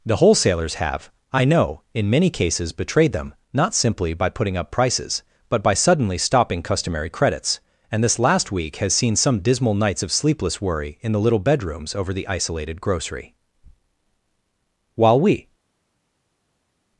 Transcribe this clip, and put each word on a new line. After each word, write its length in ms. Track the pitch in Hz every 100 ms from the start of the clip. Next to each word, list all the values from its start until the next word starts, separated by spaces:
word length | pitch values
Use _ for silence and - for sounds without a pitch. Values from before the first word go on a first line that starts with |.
The 140 | 113
wholesalers 600 | 104 185 214 110 85 82
have, 360 | - 80 69 - _ _
I 100 | 135
know, 380 | 131 165 87 80 _
in 160 | 117 101
many 200 | 131 185
cases 420 | - 87 - 85
betrayed 400 | - 90 - 160
them, 220 | 92 69 - _
not 220 | 123 175
simply 380 | - 117 104 85
by 160 | 85 90
putting 260 | - 101
up 160 | 90 82
prices, 520 | - 127 - - - _ _ _
but 120 | 120
by 120 | 104
suddenly 440 | 101 - 170 107 90
stopping 460 | - 131 113 90
customary 460 | - 98 - 80 80
credits, 500 | - 135 73 - - _ _ _
and 100 | 110
this 180 | 113 -
last 300 | 123 185 -
week 280 | 95 80 -
has 160 | 98
seen 240 | - 120 104
some 240 | 143 113
dismal 340 | 90 127 120
nights 280 | 101 107 90
of 100 | 95
sleepless 480 | - 151 156 90 -
worry 380 | 95 80 73 -
in 100 | 113
the 80 | 107
little 200 | 113 113
bedrooms 560 | 95 147 92 73 76
over 180 | 104 92
the 140 | 95 -
isolated 520 | 90 - 82 76 80
grocery. 560 | - 87 - 65 - _ _ _ - _ _ _ _ _ _ _ _ _ _ _ _
While 240 | - 113 123
we 300 | 196 139 _ _ _ _ _ _ _ _ _ _ _ _ _ _ _